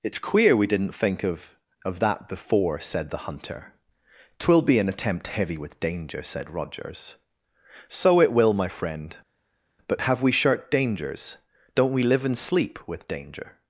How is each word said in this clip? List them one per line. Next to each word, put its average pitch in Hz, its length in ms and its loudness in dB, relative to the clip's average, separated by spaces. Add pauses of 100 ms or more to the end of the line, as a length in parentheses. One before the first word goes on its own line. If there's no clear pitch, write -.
"It's 107 140 -4
queer 202 400 4
we 104 80 4
didn't 101 280 -2
think 98 300 -2
of 87 320 -6 (300)
of 90 140 -6
that 107 280 -2
before," 92 520 0
said 78 320 -4
the - 180 -8
hunter. - 460 -12 (640)
"'Twill 170 240 4
be 123 160 4
an 98 100 2
attempt 92 380 -2
heavy 85 320 -4
with 73 200 -12
danger," 82 440 -6
said - 260 -6
Rogers. - 680 -10 (720)
"So 180 320 4
it 165 120 6
will, 113 240 4
my 95 120 0
friend, 78 480 -8 (720)
but - 140 -2
have 127 220 0
we 131 80 4
shirked - 400 0
dangers? 107 680 -4 (360)
Don't 131 180 4
we 131 120 2
live 127 200 2
and 127 140 0
sleep - 500 0
with 85 180 -10
danger?" 71 520 -12 (120)